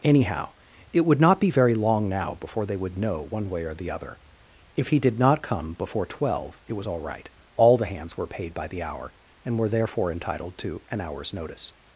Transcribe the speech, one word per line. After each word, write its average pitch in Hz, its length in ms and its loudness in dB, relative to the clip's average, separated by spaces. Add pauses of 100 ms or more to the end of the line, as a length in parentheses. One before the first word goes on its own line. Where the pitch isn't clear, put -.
Anyhow, 135 480 4 (420)
it 170 120 4
would 147 160 6
not 180 180 6
be 202 100 4
very 127 260 4
long 107 340 2
now 95 300 -4
before - 260 -4
they 101 120 -4
would 92 200 -6
know 95 320 -2
one 107 200 -4
way 87 140 -4
or 80 100 -6
the 85 180 -8
other. 73 280 -10 (560)
If 139 140 -2
he 151 100 4
did 117 200 2
not 139 220 4
come 82 320 -6
before 92 320 -4
twelve, 90 640 -6
it 120 60 -8
was 98 140 -6
all 87 120 -6
right: 71 300 -10 (260)
all 117 220 8
the 110 80 0
hands 85 320 -8
were 87 100 -4
paid 85 260 -8
by 78 140 -6
the 87 140 -8
hour 71 320 -8 (320)
and 117 140 -2
were 110 100 2
therefore 110 420 0
entitled 85 480 -6
to 85 300 -8
an 110 120 -4
hour's 73 320 -8
notice. 80 400 -6 (220)